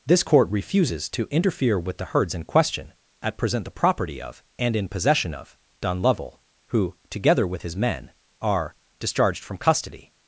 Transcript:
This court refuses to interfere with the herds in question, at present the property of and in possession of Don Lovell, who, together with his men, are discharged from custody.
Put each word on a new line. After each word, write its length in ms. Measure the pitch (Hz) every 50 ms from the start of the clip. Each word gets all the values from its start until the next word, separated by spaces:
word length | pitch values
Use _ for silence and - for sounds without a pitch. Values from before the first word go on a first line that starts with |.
| _
This 180 | 127 170 180 -
court 260 | - 160 139 113 82
refuses 600 | 101 101 - - - 202 175 117 82 73 - -
to 180 | - - 110 -
interfere 500 | - 160 180 196 - - 135 120 107 92
with 180 | 85 92 90
the 80 | - 95
herds 280 | - - 147 107 85 -
in 100 | 87 80
question, 500 | - - 160 156 - - - - - - _ _ _ _ _
at 160 | - 113 -
present 280 | - - 104 104 117 90
the 60 | -
property 500 | _ - - 180 180 - 98 78 73 64
of 220 | 62 62 57 - _ _ _
and 180 | - 123 120 113
in 140 | 107 98 92
possession 440 | - 95 85 131 151 - - 85
of 260 | 76 67 71 - _ _ _ _ _ _
Don 200 | - 95 90 90
Lovell, 400 | 90 127 123 - 71 60 - _ _ _ _ _ _
who, 280 | _ - 113 95 85 - _ _ _
together 360 | - 104 98 139 175 143 104
with 180 | 87 90 87 -
his 120 | 87 82
men, 360 | 95 117 120 90 65 57 - _ _ _ _ _ _
are 340 | 113 107 101 90 80 71 - _ _ _ _ _
discharged 440 | - 107 - - 123 98 87 - -
from 140 | - 101
custody. 560 | - - 160 156 - - - - - - _ _ _ _